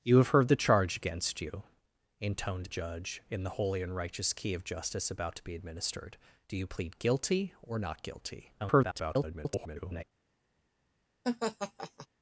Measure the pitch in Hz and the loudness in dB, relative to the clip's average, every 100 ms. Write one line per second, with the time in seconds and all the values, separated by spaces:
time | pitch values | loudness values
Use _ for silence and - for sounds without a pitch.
0 | 120 127 127 143 127 143 - 104 92 - | 10 8 10 6 6 4 6 6 6 -2
1 | 90 82 - - 76 98 - _ _ _ | -4 -2 -4 -4 -8 -8 -14 _ _ _
2 | _ _ 104 98 - 92 90 - 85 85 | _ _ -4 -2 -2 -4 -6 -6 -6 -6
3 | 90 - _ 98 95 - 101 95 90 92 | -8 -10 _ -4 -4 -2 0 0 -2 -4
4 | 85 - - - 107 90 - 85 - - | -6 -4 -4 -2 -4 -4 -4 -6 -4 -4
5 | - 90 85 - - 85 87 80 - - | -4 -4 -6 -6 -10 -10 -10 -6 -6 -6
6 | - - - _ _ 95 95 - 85 - | -12 -18 -20 _ _ -6 -4 -6 -8 -2
7 | 117 135 - 185 196 - - 113 92 76 | 2 2 2 0 -2 -10 -8 -4 -4 -6
8 | - - - - - _ 98 143 131 - | -10 -12 -12 -14 -16 _ 4 6 6 -2
9 | 80 101 80 82 76 - - 76 92 85 | -2 -2 -2 -6 -2 -2 -4 -8 -6 -8
10 | - _ _ _ _ _ _ _ _ _ | -8 _ _ _ _ _ _ _ _ _
11 | _ _ 254 233 220 - 202 _ 190 - | _ _ -4 -2 -4 -4 -10 _ -14 -14
12 | 147 _ | -20 _